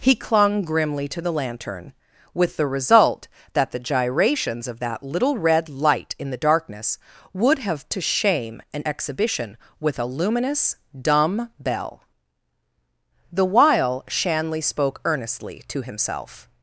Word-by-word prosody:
He 265 +1 +6
clung 205 -2 +3
grimly 155 -3 -1
to 170 +4 -6
the 175 0 -1
lantern, 120 - -6 0.4
with 180 -1 0
the 155 - +2
result 135 - +5 0.3
that 140 -3 +2
the - - -5
gyrations 125 - 0
of 120 -1 -8
that 120 +1 -5
little 210 - 0
red 165 -3 +2
light 145 -1 +1
in 140 -1 -7
the 125 - -5
darkness 150 -9 +1 0.4
would 250 +11 +3
have 165 - -5
to 190 - -2
shame 145 - +1
an 150 - -5
exhibition 145 - -2 0.2
with 155 -5 -1
a 120 - -1
luminous 230 - 0 0.2
dumb 155 - +2
bell. 135 - -5 1.3
The 190 +2 +3
while 185 - +4
Shanley 160 -2 -1
spoke 140 -2 -1
earnestly 135 -9 -3
to - - -4
himself. - - -5
155 Hz, 135 wpm, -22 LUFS, 130-190 Hz, 1.3 s, He